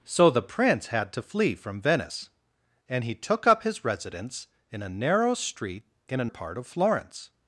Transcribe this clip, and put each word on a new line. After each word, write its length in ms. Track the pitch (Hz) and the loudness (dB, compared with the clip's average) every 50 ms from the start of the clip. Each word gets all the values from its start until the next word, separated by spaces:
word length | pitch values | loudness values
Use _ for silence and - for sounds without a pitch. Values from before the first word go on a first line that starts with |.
| _ | _
So 260 | - - - 175 165 | -4 4 6 6 8
the 120 | 123 120 | 8 4
Prince 460 | 104 - - - 247 254 165 107 - | -2 -2 -2 2 2 2 2 0 -2
had 260 | - - 113 104 95 - | -4 -2 -2 -2 -2 -6
to 80 | 131 | -10
flee 340 | - - - 208 220 151 92 | -10 -6 -2 0 0 0 0
from 260 | - - 104 101 101 | -4 -8 -8 -8 0
Venice, 480 | 98 143 170 139 85 - - - - - _ _ _ _ _ _ _ _ _ _ _ _ | 2 2 2 2 0 -6 -10 -12 -14 -16 _ _ _ _ _ _ _ _ _ _ _ _
and 140 | 127 127 113 | -4 -4 -2
he 120 | 117 110 | -4 -6
took 300 | - - - 208 220 - | -8 -2 -2 -2 4 6
up 180 | 233 220 226 | 6 6 6
his 220 | - 220 208 - - | 4 -4 -4 -2 -2
residence 640 | 117 104 - - 95 85 85 101 123 - - - _ _ _ _ _ | -2 -2 -2 -6 -10 -10 -10 -10 -10 -10 -14 -16 _ _ _ _ _
in 120 | - 104 | -10 -10
a 80 | 104 95 | -8 -8
narrow 440 | 92 98 120 147 185 214 233 240 247 | -6 -2 0 2 2 2 2 2 0
street 500 | - - - - - 117 95 90 104 _ _ _ _ _ - | -2 -4 -8 -6 -6 -6 -6 -6 -10 _ _ _ _ _ -6
in 120 | 131 131 | -4 -2
an 100 | 123 | -2
part 300 | 117 - - 87 80 87 | -4 -4 -8 -10 -8 -8
of 100 | 117 123 | -10 -10
Florence. 640 | - - 170 180 220 202 127 - - - - - - _ _ _ | -8 -2 0 2 2 2 0 -4 -10 -18 -18 -18 -18 _ _ _